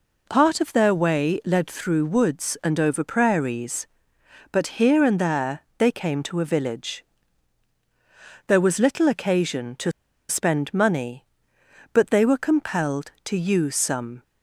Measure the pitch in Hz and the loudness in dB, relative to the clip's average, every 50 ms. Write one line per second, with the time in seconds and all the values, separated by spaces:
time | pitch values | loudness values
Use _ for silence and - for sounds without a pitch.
0 | _ _ _ _ _ _ - 254 294 320 311 - 320 - - 240 214 208 196 165 | _ _ _ _ _ _ 2 4 4 4 2 -2 -6 -2 0 2 2 2 2 2
1 | 170 165 160 147 143 156 185 - - 175 180 185 170 - - - - 185 165 156 | 0 0 0 0 0 0 -2 -2 -2 0 0 0 0 -4 -10 -10 -4 -2 0 0
2 | 151 151 180 247 247 175 147 - - - - - - 165 156 156 156 151 139 - | 0 0 2 2 2 2 0 -4 -8 -10 -10 -4 -2 -2 0 2 0 0 0 -2
3 | 151 - - 233 240 233 208 165 139 127 120 120 120 127 - - - _ _ _ | -6 -4 0 0 2 2 2 0 -2 -2 -4 -6 -8 -8 -10 -10 -12 _ _ _
4 | _ _ _ _ _ _ - - - _ - 190 180 - - - 226 247 294 311 | _ _ _ _ _ _ -20 -20 -20 _ -2 -2 -2 -2 -2 2 2 4 4 4
5 | 294 254 208 180 185 165 156 143 131 131 139 - _ _ _ _ 226 240 - - | 4 2 2 0 0 0 0 0 -2 -4 -6 -8 _ _ _ _ 0 0 0 -2
6 | - 165 143 143 143 - 180 170 165 151 170 151 135 127 117 117 - - - - | -4 -4 -4 -4 -4 -4 -4 -4 -2 0 -2 -2 -2 -4 -6 -8 -10 -12 -14 -14
7 | _ _ _ _ _ _ _ _ _ _ _ _ _ _ _ _ _ _ _ _ | _ _ _ _ _ _ _ _ _ _ _ _ _ _ _ _ _ _ _ _
8 | _ _ _ - - - - - _ - 202 190 180 190 175 - 226 277 _ - | _ _ _ -20 -20 -20 -20 -20 _ 2 2 4 4 2 2 2 0 0 _ 2
9 | 330 302 226 - - 202 180 180 175 - - 131 120 120 123 - - 180 - _ | 2 2 2 0 -2 0 0 0 0 -2 -4 -8 -8 -8 -12 -6 -6 -6 -6 _
10 | _ _ _ _ _ - - - - 175 156 147 143 - - 185 214 220 175 139 | _ _ _ _ _ -8 -6 -2 0 0 0 0 -2 -2 0 0 2 2 2 -2
11 | 123 120 123 131 _ _ _ _ _ _ _ _ _ _ _ - - _ _ - | -4 -8 -12 -16 _ _ _ _ _ _ _ _ _ _ _ -20 -20 _ _ 2
12 | 220 - - 208 220 233 269 - - - 311 294 - - - 180 156 147 139 143 | 2 4 4 4 4 4 2 0 2 0 0 0 0 -2 -4 -2 -2 -2 -2 -4
13 | 143 - _ _ _ - 208 185 170 185 202 185 156 143 - - - - 139 127 | -8 -10 _ _ _ -6 -4 -4 -2 0 0 0 0 0 -2 -2 -2 -2 -2 -4
14 | 120 117 120 123 _ _ _ _ | -6 -10 -14 -16 _ _ _ _